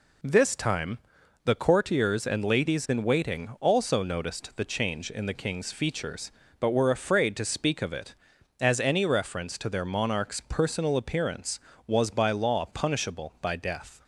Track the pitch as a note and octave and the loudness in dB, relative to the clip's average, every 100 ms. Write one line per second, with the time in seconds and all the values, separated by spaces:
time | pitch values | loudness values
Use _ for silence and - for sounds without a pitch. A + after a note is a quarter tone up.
0 | _ _ C#3 F#3+ C4+ - A#2 F2+ D#2+ A#2 | _ _ 4 6 6 2 0 0 -2 -6
1 | _ _ _ _ - A2 - F3+ - D#3 | _ _ _ _ 0 2 6 4 4 2
2 | G#2 G#2+ - G#2+ G2+ A2+ D3+ D#3 - A#2+ | 2 2 0 0 2 2 2 0 0 0
3 | A2 D3+ D#3+ E2 E2+ B2 D#3 A#3 - A#2 | 2 0 0 -6 -8 -2 2 2 2 0
4 | F#2 E2+ E2 - - - G#2 - G#2 D#2 | 0 -2 -4 -8 -12 -8 -6 -2 -2 -2
5 | - - G2+ F#2 G#2 F2+ F#2 - D#3 - | -8 -6 -4 -4 -6 -6 -8 -4 -4 -4
6 | D#2 D2 - _ - _ A#2 B2 C3 B2+ | -10 -10 -14 _ -20 _ 0 4 2 0
7 | - F#3+ B2 G#2 A2 - D3+ D#3 F#2 D2 | 2 2 2 -2 -6 -2 -2 -2 -6 -6
8 | - - _ _ _ _ B2 B2 A#2+ E3+ | -10 -20 _ _ _ _ 2 2 2 2
9 | G3 A#2 - F2+ F2 - A2 F#2 F2+ G2 | 2 0 0 -8 -8 -6 -4 -2 -2 0
10 | A2+ G#2+ G2+ - - - D#3+ - D#3 C#3 | 0 -2 -4 -8 -4 0 0 0 0 -2
11 | - D#3+ C#3+ E2 - - - - - A2+ | -2 -2 -2 -4 -8 -10 -14 -20 0 2
12 | A2+ A2+ A2 G#2 A#2 A2+ E2 - D#3 C#3 | 2 2 2 2 0 0 -2 -2 -2 0
13 | - E2+ D#2 _ F2 F2 F2+ D#2+ - - | -4 -6 -12 _ -4 -4 -4 -6 -12 -20